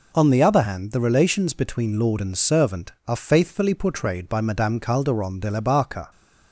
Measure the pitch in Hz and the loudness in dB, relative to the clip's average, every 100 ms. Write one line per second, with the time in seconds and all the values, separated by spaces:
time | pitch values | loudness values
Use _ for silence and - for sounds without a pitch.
0 | _ - 151 127 139 - 110 92 101 123 | _ 2 4 6 6 4 0 -4 -4 -2
1 | 117 127 175 - 180 - 127 - 113 104 | 2 2 2 0 -2 -2 -6 -2 -2 0
2 | 117 107 95 92 - 160 131 92 82 _ | 0 0 -4 -4 0 2 2 -2 -12 _
3 | - 120 - 156 175 - 202 190 190 - | -8 -8 2 2 2 -2 -2 -2 -4 -2
4 | 110 90 90 110 110 104 107 117 - 127 | -4 -4 -4 -2 -2 -2 -2 -2 -2 0
5 | 143 113 92 95 104 107 110 143 131 - | 0 -2 -4 -4 -4 -2 0 0 0 -8
6 | - _ _ _ _ | -12 _ _ _ _